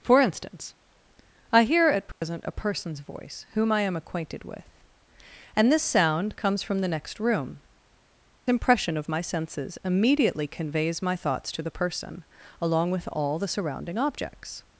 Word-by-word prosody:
For 255 +2 +7
instance; 275 - -1 0.8
I 230 0 +10
hear 330 +7 +6
at 200 -9 0
present 165 0 -7
a - - -5
person's 175 -8 -4
voice, 145 - -12
whom 220 0 +2
I 210 - +3
am 190 -4 0
acquainted 165 0 -7
with; - - -14 0.8
and 230 +6 +6
this 315 0 +4
sound 170 - +2
comes 200 -2 0
from 200 -1 -2
the 190 - 0
next 160 +1 -5
room. 230 +2 -1 0.9
Impression 245 -9 +3
of 150 +1 -5
my 160 +1 -1
senses 160 -3 -5
immediately 200 - +3
conveys 160 +2 -2
my 185 -1 0
thoughts 175 - -3
to 160 - -5
the 165 - -5
person, 180 -1 -5 0.4
along 165 +1 +1
with 185 -1 -3
all 150 +1 -1
the 200 - -2
surrounding 170 -1 -4
objects. 285 +4 -4
180 Hz, 160 wpm, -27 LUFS, 160-215 Hz, 0.9 s, I